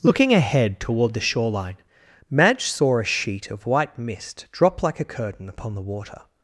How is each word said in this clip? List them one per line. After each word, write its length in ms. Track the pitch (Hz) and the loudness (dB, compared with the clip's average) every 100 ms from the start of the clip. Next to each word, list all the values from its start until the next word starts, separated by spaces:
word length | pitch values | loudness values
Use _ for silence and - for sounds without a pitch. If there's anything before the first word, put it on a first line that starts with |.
Looking 300 | - - 269 | 4 4 6
ahead 460 | 214 127 139 110 98 | 4 4 2 2 -2
toward 340 | - 113 117 | -4 0 0
the 60 | 113 | 0
shoreline, 580 | - 120 113 104 92 90 _ _ _ _ _ | -4 -2 -2 -4 -6 -12 _ _ _ _ _
Madge 360 | 139 185 254 | 4 4 4
saw 340 | - - 139 120 | -4 0 2 2
a 60 | |
sheet 480 | 104 - - 98 - | 0 -4 -4 -8 -10
of 160 | 107 117 | -10 -2
white 320 | 135 151 - | -2 -2 -6
mist 480 | 117 110 - - - | -10 -10 -14 -18 -18
drop 300 | - 180 185 | 2 2 2
like 180 | 165 - | -4 -4
a 60 | |
curtain 420 | 120 - 110 - 95 | -8 -6 -8 -8 -16
upon 300 | - 113 101 | -12 -10 -8
the 60 | |
water. 400 | 98 101 101 - - _ | -8 -8 -10 -18 -20 _